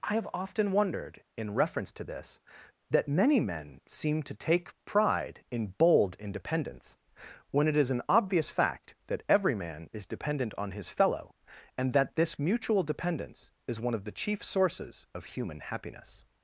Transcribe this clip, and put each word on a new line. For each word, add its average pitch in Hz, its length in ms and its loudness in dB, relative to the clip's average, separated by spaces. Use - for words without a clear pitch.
I 208 120 -2
have 220 180 0
often 196 380 -2
wondered, 113 520 0
in 107 160 -4
reference 127 380 0
to - 120 -10
this, 73 360 -10
that 147 180 4
many 208 320 4
men 78 480 -2
seem 151 380 -2
to - 100 -8
take 175 380 0
pride 92 680 0
in 110 260 -4
bold 131 380 6
independence, 101 800 -6
when 147 180 4
it 147 80 2
is 135 140 4
an 123 180 0
obvious 185 420 2
fact - 460 0
that 95 200 2
every 180 280 4
man 82 360 -6
is 104 140 -8
dependent 127 500 -4
on 98 160 -4
his 95 160 -6
fellow, 92 480 0
and 127 140 0
that 135 240 2
this 165 240 0
mutual 196 420 0
dependence 147 680 -6
is 113 100 -4
one 120 160 -2
of 101 120 -4
the 104 120 -6
chief 208 240 -4
sources - 720 -2
of - 220 -12
human 82 240 -4
happiness. - 640 -10